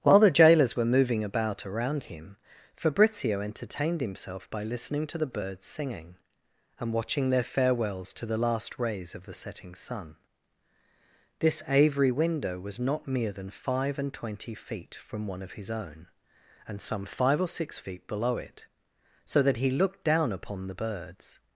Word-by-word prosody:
While 200 - +10
the 210 -3 +9
jailers 160 -6 +8
were 120 - +1
moving 120 -2 +3
about 110 +1 -2
around 120 +8 -3
him, 85 +5 -13 0.4
Fabrizio 165 - +3
entertained 145 +10 -3
himself 95 -4 -6
by 105 -1 -5
listening 120 +7 -2
to 165 - -6
the 155 - 0
birds' 95 -6 -6
singing, 100 - -3 0.6
and 115 -1 -3
watching 115 +4 0
their 130 -1 +3
farewells 115 -8 0
to - - -4
the 110 -1 -2
last 115 0 -1
rays 105 -7 -3
of 90 - -13
the - - -10
setting 90 -1 -6
sun. 95 -8 -6 1.2
This 160 -1 +3
aviary 140 -1 +5
window 150 - -1
was 100 +4 -8
not 140 +5 -1
mere 125 -5 -1
than 95 -1 -10
five 135 +4 -2
and 140 0 -2
twenty 110 -2 -7
feet - - -9
from 105 0 -7
one 95 -1 -6
of 95 - -11
his 100 -1 -9
own, 90 -7 -7 0.6
and 105 -2 -6
some 100 +1 0
five 130 +8 +2
or 185 - +1
six 165 -2 -3
feet 90 -1 -10
below 120 +4 -1
it, - - -11 0.6
so 145 - +3
that 135 -2 +3
he 130 +3 +2
looked 190 +8 0
down 155 -4 +3
upon 95 0 -7
the 95 0 -8
birds. 105 -4 -7
115 Hz, 170 wpm, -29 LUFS, 100-140 Hz, 1.2 s, While